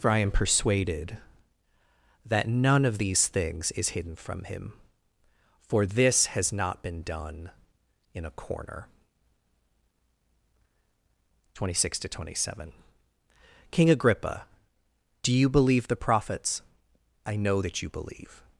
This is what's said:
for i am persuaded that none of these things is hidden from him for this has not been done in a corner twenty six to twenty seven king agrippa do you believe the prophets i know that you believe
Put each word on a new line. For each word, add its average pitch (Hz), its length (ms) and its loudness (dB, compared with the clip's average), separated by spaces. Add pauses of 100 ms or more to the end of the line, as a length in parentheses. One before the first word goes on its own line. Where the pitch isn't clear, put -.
for 120 80 2
i 110 80 4
am 101 140 2
persuaded 95 840 0 (1080)
that 107 240 0
none 135 380 4
of 110 120 0
these 95 300 0
things 80 440 -2
is - 180 -4
hidden 85 260 -8
from 90 300 -10
him 95 260 -10 (880)
for 104 280 0
this 123 400 4
has - 260 -4
not 98 300 -4
been 85 180 -8
done 80 480 -10 (640)
in 85 100 -8
a 78 60 -10
corner - 600 -12 (2750)
twenty 92 280 0
six - 140 -4
to 92 100 -8
twenty 82 360 -8
seven - 300 -10 (1000)
king 165 180 6
agrippa 117 540 2 (800)
do 123 100 2
you 131 160 6
believe 131 380 4
the 117 80 0
prophets - 680 -2 (640)
i 107 100 -2
know 101 280 2
that 90 200 -4
you 87 60 -8
believe - 580 -12 (140)